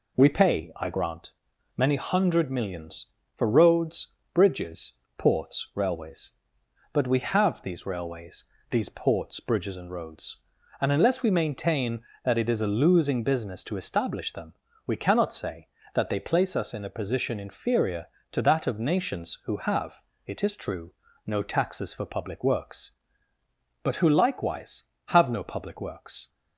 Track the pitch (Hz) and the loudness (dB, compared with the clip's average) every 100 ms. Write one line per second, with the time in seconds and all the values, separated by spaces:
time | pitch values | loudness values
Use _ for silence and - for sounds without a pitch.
0 | _ - 143 - 190 92 82 - 92 92 | _ 6 6 6 4 4 -4 -6 -4 -2
1 | 85 82 - _ _ _ _ - 135 139 | -4 -6 -16 _ _ _ _ -2 0 0
2 | - 180 185 165 143 131 104 87 80 - | 0 0 2 2 0 -2 -4 -6 -10 -12
3 | - _ _ _ 113 127 170 170 165 - | -14 _ _ _ 4 8 8 6 -2 -6
4 | - _ _ - 190 - 82 - - _ | -8 _ _ 4 4 4 -6 -6 -8 _
5 | _ - 151 87 80 - - - 98 82 | _ 0 2 2 -2 -8 -6 -2 -2 -2
6 | 80 80 - _ _ _ _ _ _ 147 | -8 -10 -12 _ _ _ _ _ _ -2
7 | 123 131 - 202 202 117 98 87 101 87 | 2 0 2 2 2 0 -8 -8 -6 -6
8 | 87 85 85 - - _ _ 120 104 - | -6 -10 -10 -12 -12 _ _ -2 -2 -2
9 | - 104 - - - 110 95 92 87 90 | 0 0 -2 -8 -2 -2 -2 -8 -8 -8
10 | 82 80 - - _ _ _ - 139 143 | -10 -10 -12 -12 _ _ _ -4 0 4
11 | 220 254 220 180 160 139 170 151 120 117 | 4 2 0 2 0 -2 0 0 0 -4
12 | - - - 117 113 113 107 107 156 180 | -8 -6 0 2 2 0 2 4 6 6
13 | 143 127 113 131 104 92 - 101 - 208 | 4 0 0 0 -2 -8 -6 -4 0 -2
14 | 240 104 - - 82 - _ _ - 110 | 0 -4 -6 -8 -12 -18 _ _ -4 -2
15 | - 226 202 - 85 78 - _ - - | 2 2 2 -2 -6 -8 -18 _ -4 -2
16 | 107 101 - 170 190 131 107 110 101 - | 0 -2 0 2 2 0 -2 -6 -8 -6
17 | 101 123 - 107 95 - - 240 110 85 | -2 -2 -2 -4 -6 -6 0 2 2 -2
18 | - _ _ - 117 156 - 107 120 185 | -8 _ _ 0 2 2 0 -2 0 0
19 | 180 90 85 - - 101 - 170 82 - | -2 -6 -6 -8 -6 -4 -2 -2 -4 -14
20 | _ _ - 101 202 - - 90 82 _ | _ _ -12 -4 -4 -4 -6 -6 -8 _
21 | _ _ - 104 98 - 127 - 98 - | _ _ -4 -4 0 -2 -2 -4 -6 -6
22 | 101 98 87 85 131 107 - - - _ | -6 -6 -6 -4 -2 -2 -4 -8 -8 _
23 | _ _ _ _ _ _ _ _ - - | _ _ _ _ _ _ _ _ -4 2
24 | 165 151 247 - 101 78 - - _ _ | 4 6 4 0 -6 -6 -6 -8 _ _
25 | - 175 135 110 - 98 - - 92 78 | 2 4 4 -2 -4 -8 -8 -10 -10 -10
26 | - - - _ _ | -6 -6 -6 _ _